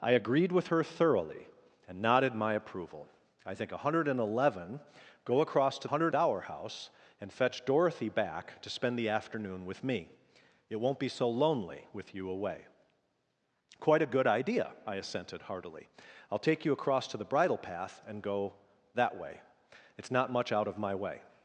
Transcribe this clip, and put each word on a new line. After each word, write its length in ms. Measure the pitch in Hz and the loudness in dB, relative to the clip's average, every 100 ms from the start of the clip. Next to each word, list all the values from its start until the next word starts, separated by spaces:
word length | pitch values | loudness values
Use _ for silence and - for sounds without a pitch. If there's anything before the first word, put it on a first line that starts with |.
I 80 | 117 | 4
agreed 400 | 123 104 143 180 | 4 4 2 4
with 160 | 180 - | 2 2
her 160 | 165 | 0
thoroughly, 600 | 151 - 165 110 78 - - - _ _ - | 0 2 4 4 0 -10 -16 -20 _ _ -16
and 140 | 92 | -2
nodded 320 | 110 127 135 | 4 6 4
my 200 | 113 110 | 2 0
approval. 540 | 107 - 95 82 78 71 _ _ _ | 0 -2 -10 -10 -12 -16 _ _ _
'I 80 | 95 | -12
think 180 | 95 104 | -8 -6
one 100 | 90 | -2
hundred 260 | 139 165 147 | 0 2 2
eleven 720 | 127 107 113 143 98 87 135 - - - - | 0 0 4 2 2 -10 -12 -14 -20 -20 -14
go 160 | - 127 | 2 2
across 360 | 156 151 135 - | 4 4 2 0
to 100 | 120 | -4
hundred 260 | 147 165 | 0 2
Dower 320 | 147 165 98 | 4 2 0
House 480 | - 76 104 - - _ - _ | -4 -10 -10 -12 -16 _ -20 _
and 100 | 101 | -16
fetch 340 | - 127 - | 0 0 0
Dorothy 440 | - 139 175 156 110 | 2 4 4 2 -2
back 520 | 110 95 78 - - | 0 -2 -4 -10 -16
to 80 | 107 | -12
spend 300 | - 123 120 | -4 -2 0
the 80 | 110 | 0
afternoon 580 | 107 - 117 101 92 | 0 -2 -8 -6 -6
with 200 | 92 95 | -8 -6
me. 260 | 131 117 80 - _ _ _ _ _ | -2 -2 -4 -20 _ _ _ _ _
It 120 | 110 | -2
won't 180 | 123 135 | -2 0
be 80 | 131 | -4
so 220 | - 123 | 0 0
lonely 580 | 117 151 139 87 71 - | 2 2 2 -2 -10 -12
with 200 | 104 - | -12 -10
you 160 | 95 95 | -8 -6
away." 360 | 95 101 76 - _ _ _ _ _ _ _ _ _ _ - | -2 -4 -4 -12 _ _ _ _ _ _ _ _ _ _ -2
Quite 220 | - 156 | 4 4
a 120 | 147 | 4
good 140 | 131 123 | 2 4
idea," 460 | 110 135 233 - - | 2 2 -2 -2 -6
I 120 | - 98 | -8 -8
assented 460 | 92 98 90 87 | -6 -8 -8 -12
heartily. 440 | - 95 87 78 - - - - - | -8 -10 -10 -16 -18 -20 -20 -20 -6
"I'll 100 | 107 | -2
take 260 | 160 156 | 0 2
you 80 | 156 | 0
across 340 | 135 - 131 - | 0 2 0 0
to 80 | 110 | -8
the 140 | 101 | 0
bridle 260 | 139 175 117 | 2 2 0
path 440 | - 87 95 - | -4 -8 -8 -10
and 160 | - 104 | -12 -8
go 340 | 101 101 98 - _ _ _ | -4 -2 -2 -6 _ _ _
that 200 | 117 123 95 | 0 0 0
way. 220 | 76 78 - _ _ - - - | -12 -12 -20 _ _ -20 -20 -18
It's 140 | - | -2
not 180 | 127 127 | 0 2
much 220 | 123 120 | 0 2
out 160 | 107 104 | 0 0
of 100 | 95 | -2
my 160 | 104 | -4
way." 300 | 98 98 62 - _ | -2 -4 -8 -16 _